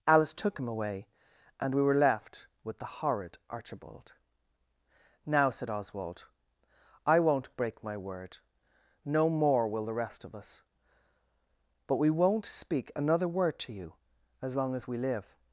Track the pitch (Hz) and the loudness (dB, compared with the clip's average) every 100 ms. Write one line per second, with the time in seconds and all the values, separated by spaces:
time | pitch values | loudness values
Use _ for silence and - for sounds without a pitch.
0 | - 160 156 - 208 - 120 110 104 98 | 8 6 6 0 -2 -2 -6 -4 -4 -6
1 | - _ _ _ _ _ 135 135 139 139 | -12 _ _ _ _ _ -2 2 4 6
2 | 143 110 - - - _ 110 - - - | 6 4 -6 -20 -20 _ -10 -10 -12 -4
3 | 151 113 87 - _ 120 - 104 - - | -2 -2 -4 -12 _ -12 -12 -14 -14 -18
4 | - _ _ _ _ _ _ _ _ _ | -20 _ _ _ _ _ _ _ _ _
5 | _ _ - 147 135 - 113 104 98 101 | _ _ 0 2 2 0 -4 -6 -6 -8
6 | 87 87 - _ _ _ _ _ _ _ | -8 -10 -18 _ _ _ _ _ _ _
7 | - 165 165 139 - - 117 - 110 104 | 2 4 6 2 -2 -4 -4 -4 -8 -8
8 | 95 92 92 - _ _ _ _ _ _ | -8 -10 -12 -16 _ _ _ _ _ _
9 | 143 156 160 156 151 127 113 110 110 113 | -2 2 2 4 4 4 2 -2 -4 -4
10 | 113 - 90 104 - - _ _ _ _ | -4 -6 -10 -10 -10 -12 _ _ _ _
11 | _ _ _ _ _ _ _ _ - 127 | _ _ _ _ _ _ _ _ -4 2
12 | 151 156 180 220 - - - 143 - - | 2 4 2 2 -2 -4 -2 -4 -4 -4
13 | 147 170 175 175 175 - - 101 85 - | 2 2 0 0 -2 -2 -8 -6 -12 -14
14 | _ _ _ _ 131 131 131 127 120 120 | _ _ _ _ -4 -2 -2 -4 -4 -4
15 | 131 113 - _ _ | -2 -2 -6 _ _